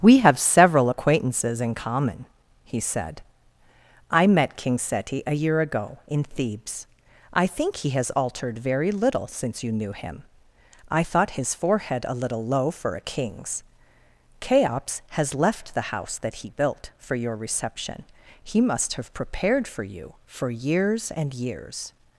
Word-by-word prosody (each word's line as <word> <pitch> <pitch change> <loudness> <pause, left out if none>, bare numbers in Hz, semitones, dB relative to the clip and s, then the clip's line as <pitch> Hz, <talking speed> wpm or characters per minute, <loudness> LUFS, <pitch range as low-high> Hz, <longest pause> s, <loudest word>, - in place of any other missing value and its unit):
"We 235 +7 +12
have 145 - +7
several 155 -8 +8
acquaintances 125 -3 +2
in 115 -2 -1
common," 120 +1 -3 0.4
he - - -5
said. - - -3 0.9
"I 165 +3 +6
met 155 -10 +5
King 125 -2 -1
Seti 135 +2 -3
a 150 - 0
year 155 +1 +2
ago 140 -4 -3
in 145 0 -1
Thebes. 115 -6 -6 0.5
I 180 0 +4
think 300 - -2
he 145 - -2
has 130 -3 0
altered 125 -3 -3
very 135 +9 +1
little 240 +7 0
since 120 -4 -6
you 115 -3 -3
knew 110 -2 -3
him. 95 - -11 0.7
I 160 +2 +3
thought 175 +3 +2
his 130 -3 -1
forehead 170 - 0
a 130 - -3
little 120 -3 -4
low 135 +4 +1
for - - -5
a - - -9
king's. - - -5 0.8
Cheops 270 +2 +2
has - - -1
left - - 0
the - - -3
house - - -5
that - - -6
he - - -12
built - - -2
for 135 - -5
your 120 -2 -3
reception, 110 +1 -4 0.4
he 220 - +1
must 250 - +2
have - - -10
prepared 235 +5 0
for 110 - -7
you 95 -4 -13
for 130 - -5
years 185 - 0
and 150 -4 -4
years. 125 -1 -7
135 Hz, 160 wpm, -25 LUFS, 120-175 Hz, 0.9 s, We